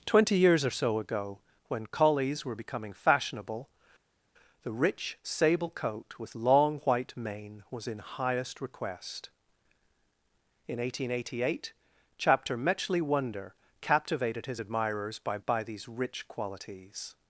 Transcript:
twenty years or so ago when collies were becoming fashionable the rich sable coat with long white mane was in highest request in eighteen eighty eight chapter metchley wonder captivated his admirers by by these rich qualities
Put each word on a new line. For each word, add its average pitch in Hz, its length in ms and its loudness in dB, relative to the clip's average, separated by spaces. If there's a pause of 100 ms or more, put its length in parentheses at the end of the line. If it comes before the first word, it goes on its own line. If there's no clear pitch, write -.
twenty 214 300 6
years 175 300 6
or 123 60 2
so 113 280 2
ago 101 400 -4 (280)
when 113 180 -4
collies 147 580 2
were 123 120 -6
becoming 110 360 -8
fashionable 120 760 0 (960)
the 120 80 -4
rich - 500 -2
sable 165 480 2
coat - 480 -6
with 113 180 -10
long 143 500 6
white 127 320 2
mane 104 540 -8
was 117 160 -8
in 110 120 -6
highest 127 640 -4
request - 680 -8 (1400)
in 117 120 -4
eighteen 123 320 -4
eighty 123 340 -2
eight - 280 -4 (440)
chapter 135 400 4
metchley 175 440 0
wonder 127 540 -2 (260)
captivated 131 680 0
his 120 140 -6
admirers 107 600 -4
by 104 200 -4
by 113 260 0
these 104 240 -10
rich 120 400 -6
qualities 98 880 -10 (140)